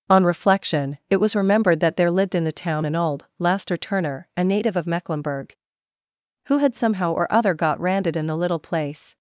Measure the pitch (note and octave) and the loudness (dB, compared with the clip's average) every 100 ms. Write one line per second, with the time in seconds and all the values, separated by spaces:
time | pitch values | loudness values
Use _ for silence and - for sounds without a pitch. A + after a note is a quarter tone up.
0 | _ F#3+ F3 E3+ G3+ F#3+ - D3+ C#3 C#3+ | _ 4 4 2 2 2 0 -2 -4 -8
1 | _ G3 G#3+ G#3 G3 G#3+ G#3 D#3+ E3+ E3+ | _ 2 2 2 2 4 4 2 2 2
2 | F3 F3+ G3 F3 D#3+ - F3 D#3 D3+ E3 | 2 2 0 0 -2 -4 -4 -2 -2 0
3 | E3+ C#3+ - _ F3 G3 - F3 - G3 | -2 -4 -10 _ -2 0 -2 -6 -2 -2
4 | E3 C3+ - - F3+ G3+ A#3+ F3 D#3+ E3+ | -2 -6 -10 -2 0 2 0 -2 -2 -4
5 | - D3+ D3 C#3 C#3 _ _ _ _ _ | -4 -6 -4 -6 -10 _ _ _ _ _
6 | _ _ _ _ - C#4+ C#4+ - A#3 F#3+ | _ _ _ _ -2 2 2 2 -2 0
7 | F3 E3+ F3 A3+ G#3+ E3 D#3+ C#3+ F3 G3 | -2 -2 0 2 2 0 0 0 0 0
8 | F3+ D#3+ D#3 D#3 F3 E3 - E3 D3 D#3 | 0 -2 -4 -2 -2 -4 -4 -4 -4 -8
9 | - - | -12 -12